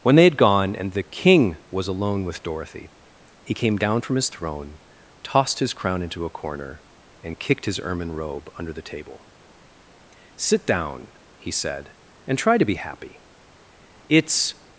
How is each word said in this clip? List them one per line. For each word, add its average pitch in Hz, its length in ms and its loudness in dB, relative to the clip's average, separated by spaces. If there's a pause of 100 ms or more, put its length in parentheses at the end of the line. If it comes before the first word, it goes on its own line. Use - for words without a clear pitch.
When 127 120 8
they 160 80 10
had 175 140 6
gone 101 380 4
and 95 180 -6
the 98 100 -2
King 139 540 4 (120)
was 92 180 -4
alone 98 380 -2
with 85 160 -8
Dorothy 80 480 -10 (540)
he - 120 -6
came 110 200 2
down 107 260 0
from 131 160 -2
his 131 120 -2
throne, 76 480 -8 (460)
tossed - 360 0
his 127 140 -2
crown 92 300 -2
into 85 220 -6
a 80 40 -6
corner 71 540 -10 (400)
and 82 160 -10
kicked - 260 -2
his 95 140 -4
ermine 87 320 -6
robe 78 380 -8 (100)
under 82 120 -8
the 73 160 -12
table. - 380 -14 (1080)
"Sit - 320 0
down," 73 420 -4 (280)
he - 120 -10
said, 71 440 -6 (340)
"and 135 100 -2
try 226 220 2
to 120 120 2
be 90 40 0
happy. - 480 -12 (880)
It's - 440 2 (240)